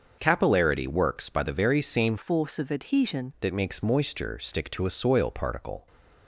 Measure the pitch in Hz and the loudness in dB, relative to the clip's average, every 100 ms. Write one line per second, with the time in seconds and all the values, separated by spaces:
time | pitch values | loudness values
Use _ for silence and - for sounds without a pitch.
0 | _ _ 156 175 175 95 82 67 65 82 | _ _ 0 4 4 6 4 2 -2 2
1 | 78 - - 76 73 71 107 147 143 120 | 0 0 -2 -2 -2 0 2 2 2 2
2 | 113 107 - 170 151 - 139 143 - 277 | 2 0 -2 -2 -2 -4 -4 -6 0 0
3 | 247 139 127 - 98 95 95 - 107 135 | 0 -2 -6 -4 -2 0 -2 -2 0 2
4 | 143 - 57 55 - - - - 92 - | 0 -4 -6 -4 -4 -4 -4 -4 -2 0
5 | 120 127 65 - 64 60 57 52 _ - | 2 2 0 -2 -6 -6 -10 -12 _ -20
6 | _ _ | _ _